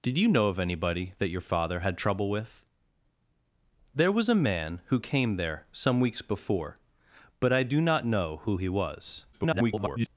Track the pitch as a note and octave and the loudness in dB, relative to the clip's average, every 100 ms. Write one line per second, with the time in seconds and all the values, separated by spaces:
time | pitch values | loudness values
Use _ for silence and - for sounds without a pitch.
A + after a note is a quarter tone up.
0 | B2 C#3 A3+ C#3+ G#2 F#2 F2+ E2+ F2 E2+ | -2 2 4 4 4 2 -2 0 -2 -2
1 | F#2 - G2 F2+ - E2+ E2 F2 F#2+ F2+ | -6 -4 -4 -4 -2 -2 0 -2 -4 -2
2 | G#2 G2 G2+ G#2 A2+ - _ _ _ _ | -2 -2 -2 -2 -6 -18 _ _ _ _
3 | _ _ _ _ _ _ _ _ _ C3+ | _ _ _ _ _ _ _ _ _ 0
4 | F3 G#3 A3+ A3 B2+ F2 D#2 F2 - B2+ | 2 2 2 2 2 0 -2 -8 -2 -2
5 | - C#3+ B2 F#2+ E2 D2+ - - C#3 B2 | 0 0 0 0 -2 -6 -8 -2 0 2
6 | B2 - - G2+ - G2 D2 - _ _ | 0 -2 -6 -6 -2 -4 -4 -14 _ _
7 | _ - - _ B2+ B2+ B2+ D3 E3 D#3 | _ -20 -20 _ 0 2 2 2 2 2
8 | A#2 G#2+ E2+ F2 - F#2+ F#2 G2 E2 D2 | 2 0 0 -4 -2 -2 0 -2 -2 -6
9 | - - - _ E3+ D#3+ A#2 G#2+ A#2+ C3+ | -12 -12 -16 _ -2 2 0 0 -4 -2
10 | A#2 | -4